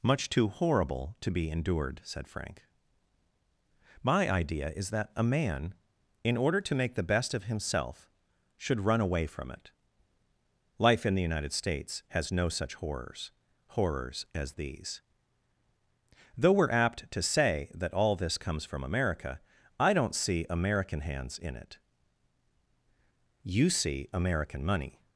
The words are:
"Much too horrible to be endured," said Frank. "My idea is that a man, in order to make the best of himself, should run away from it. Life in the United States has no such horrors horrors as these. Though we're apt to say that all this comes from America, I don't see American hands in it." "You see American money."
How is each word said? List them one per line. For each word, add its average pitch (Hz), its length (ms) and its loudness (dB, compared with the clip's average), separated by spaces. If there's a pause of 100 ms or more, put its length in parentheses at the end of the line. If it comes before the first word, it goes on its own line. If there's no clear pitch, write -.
"Much 135 260 2
too 113 180 4
horrible 90 720 0
to - 80 -2
be 85 220 0
endured," 80 520 0
said - 240 -10
Frank. - 380 -12 (1400)
"My 170 300 2
idea 80 400 0
is 95 180 -6
that 107 260 -4
a 113 80 0
man, 107 520 0 (480)
in 117 140 2
order 156 220 2
to 190 160 -2
make 127 200 0
the 87 140 -2
best 110 260 2
of 101 80 -4
himself, 95 680 -4 (480)
should 120 240 -2
run 110 200 4
away 87 260 2
from - 240 -8
it. - 180 -16 (1080)
Life 113 260 6
in 104 80 4
the 95 80 4
United 80 320 0
States - 540 -4
has 85 240 -2
no 90 160 2
such - 260 -4
horrors - 580 -10 (400)
horrors 69 640 -2
as 71 180 -6
these. - 500 -10 (1300)
Though 170 180 6
we're 190 180 4
apt 117 400 2
to 101 100 -4
say 87 540 0
that 87 180 -4
all 104 220 4
this 85 220 -4
comes 78 280 -6
from 67 180 -8
America, 80 580 -4 (380)
I 175 140 4
don't 143 220 2
see 85 340 -2
American 90 520 0
hands 67 360 -8
in 64 200 -8
it." - 220 -18 (1600)
"You 110 260 4
see 69 440 -2
American 85 500 0
money." 78 360 -2 (160)